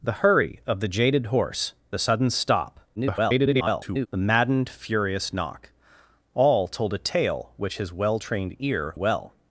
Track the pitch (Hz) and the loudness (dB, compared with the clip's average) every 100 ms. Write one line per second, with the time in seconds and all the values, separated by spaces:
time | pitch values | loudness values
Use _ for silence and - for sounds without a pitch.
0 | 117 107 202 185 85 - - 98 104 92 | -4 2 4 4 2 -4 -4 -2 -2 2
1 | 123 139 113 127 76 - - _ _ 101 | 2 2 0 0 0 -4 -8 _ _ -4
2 | - 113 127 - - 104 - - _ 104 | 0 2 2 0 0 0 0 -12 _ -4
3 | 131 - 110 127 139 131 117 101 - 101 | -2 0 2 4 4 2 0 -2 -2 -4
4 | 127 98 98 113 123 131 127 - - 110 | -4 -2 2 4 4 2 0 -8 -2 0
5 | 101 95 - 95 78 - - _ _ - | 0 -2 -4 -4 -6 -8 -20 _ _ -20
6 | _ _ _ - 143 117 90 - 107 98 | _ _ _ 2 4 4 0 -2 -2 -2
7 | - 180 117 69 - - 98 - 95 85 | -2 0 0 -2 -8 -6 -6 -4 -6 -2
8 | 104 110 - 107 92 - 139 101 76 78 | 0 0 -2 -4 -4 -6 -4 -2 -4 -2
9 | 101 104 - _ _ | -2 -2 -4 _ _